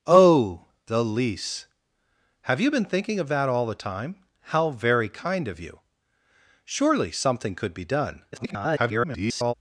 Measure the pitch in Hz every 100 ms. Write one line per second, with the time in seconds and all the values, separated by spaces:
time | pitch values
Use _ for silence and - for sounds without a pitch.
0 | - 180 180 156 104 87 _ _ - 113
1 | 117 110 123 90 - - - _ _ _
2 | _ _ _ _ - 131 262 294 202 180
3 | 208 208 143 147 139 123 117 101 107 95
4 | 131 196 _ _ - 160 165 120 117 120
5 | 110 - 170 190 131 82 85 - _ _
6 | _ _ _ _ _ _ - - 285 285
7 | 98 - 139 120 107 92 104 87 87 139
8 | 117 - _ - - - 151 151 117 110
9 | 135 85 107 - 120 120